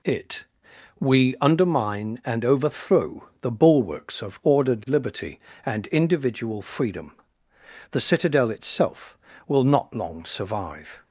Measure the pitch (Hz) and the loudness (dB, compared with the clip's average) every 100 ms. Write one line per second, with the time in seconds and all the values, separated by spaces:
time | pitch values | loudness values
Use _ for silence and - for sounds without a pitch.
0 | - 110 - - - _ _ - - _ | -2 -4 -6 -14 -14 _ _ -20 -20 _
1 | 135 131 131 127 143 165 180 147 104 104 | 2 4 4 2 2 4 2 0 -2 -4
2 | 107 117 - 117 120 139 147 - - 180 | -6 -8 -4 -2 2 2 0 -6 0 2
3 | - - - _ 127 110 160 147 98 67 | 2 -10 -20 _ -8 4 6 6 2 -8
4 | - - 104 - 156 143 131 113 107 147 | -12 -12 -12 -2 2 2 2 -2 0 -2
5 | 117 - 85 69 - - - 110 98 156 | -2 -8 -12 -12 -20 -10 -6 -6 -2 0
6 | 160 165 131 107 113 107 - - 120 87 | 2 0 -2 -4 -8 -8 -10 -6 -4 -6
7 | 73 _ _ _ _ _ - - - 135 | -14 _ _ _ _ _ -20 -20 -6 -4
8 | - 165 170 143 117 107 - - 143 - | 0 0 2 2 0 -2 -6 -2 -2 -2
9 | - _ _ - - 139 131 143 - 117 | -20 _ _ -20 -2 2 4 2 0 -8
10 | 85 82 82 - 95 104 87 76 76 - | -8 -10 -12 -8 -6 -6 -8 -12 -18 -20
11 | _ | _